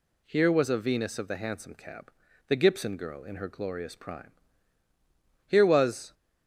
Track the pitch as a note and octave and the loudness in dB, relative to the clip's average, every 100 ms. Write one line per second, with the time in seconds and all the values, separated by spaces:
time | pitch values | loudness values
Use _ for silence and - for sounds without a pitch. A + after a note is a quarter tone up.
0 | _ _ _ D3+ E3+ D#3+ C3+ A#2+ A2+ B2 | _ _ _ 2 4 4 2 0 0 -2
1 | G#2+ - G2 F#2+ A2 G2+ F2 E2 - G#2+ | -2 -6 -6 -6 -6 -8 -12 -18 -16 -16
2 | - _ _ _ _ C3+ F3+ F#3+ A2 F#2 | -18 _ _ _ _ 4 4 2 -8 -6
3 | E2+ C#2+ D#2 G2 F#2+ - G2+ F2+ E2+ - | -10 -12 -12 -10 -10 -8 -8 -6 -10 -12
4 | - D#2+ - _ _ _ _ _ _ _ | -14 -14 -16 _ _ _ _ _ _ _
5 | _ _ _ _ _ G3 G3 D3+ C3 A2+ | _ _ _ _ _ 4 6 6 4 -2
6 | - _ _ _ | -16 _ _ _